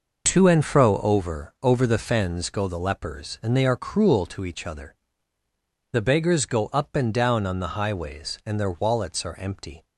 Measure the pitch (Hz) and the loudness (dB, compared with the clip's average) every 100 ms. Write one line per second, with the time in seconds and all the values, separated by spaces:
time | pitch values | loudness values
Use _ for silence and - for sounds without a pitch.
0 | _ _ - 175 190 165 - 147 120 95 | _ _ 0 4 6 6 4 4 4 4
1 | 107 104 87 76 73 _ 131 123 127 110 | 2 0 0 -8 -10 _ 0 2 2 0
2 | - 117 92 87 - - 98 87 92 98 | 0 0 0 -4 -6 -4 -4 -4 -4 -4
3 | 82 71 - - 117 127 131 123 - 202 | -8 -12 -14 -8 -2 2 2 0 -2 2
4 | 214 117 87 - 92 - 87 78 69 _ | 4 4 0 -6 -8 -8 -10 -12 -16 _
5 | _ _ _ _ _ _ _ _ _ 123 | _ _ _ _ _ _ _ _ _ -2
6 | 107 151 165 170 120 117 107 139 147 156 | 2 2 2 0 0 -2 0 -2 -2 -2
7 | 120 110 123 117 98 92 90 92 104 98 | 0 0 2 2 0 -2 -4 -4 -4 -4
8 | 76 76 - - - 107 98 85 104 117 | -6 -10 -12 -12 -6 -2 -2 -2 -2 -2
9 | 90 - 87 82 98 98 92 78 _ | -4 -6 -8 -8 -8 -8 -12 -18 _